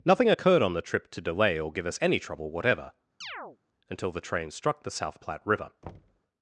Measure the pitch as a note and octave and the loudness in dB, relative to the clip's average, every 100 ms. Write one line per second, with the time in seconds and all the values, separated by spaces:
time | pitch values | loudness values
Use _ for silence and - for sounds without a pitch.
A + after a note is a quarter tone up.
0 | E3+ F#3+ A#3 F#3 F#3 F3 G2+ E2+ - G#2 | 4 6 6 6 6 6 4 0 -2 -4
1 | _ - F2 E2+ G#2+ D#2+ D#2 E2 F2 - | _ -8 -4 2 2 2 -4 -4 -6 -2
2 | F3 C3+ - E2 D#2 E2 A#2+ F#2+ C2+ _ | 0 0 -4 -10 -8 -2 0 0 -4 _
3 | _ _ - A#4 C#4 - _ _ _ F#2 | _ _ -16 -14 -14 -18 _ _ _ -6
4 | F#2+ E2+ - F#2 D#2+ - D3+ - - - | -6 -6 -4 -6 -6 -4 -4 -4 -8 -6
5 | D#2+ - - D#2 G2+ G#2 D2+ _ - - | -8 -8 -10 -8 -2 -2 -2 _ -18 -18
6 | _ _ _ _ | _ _ _ _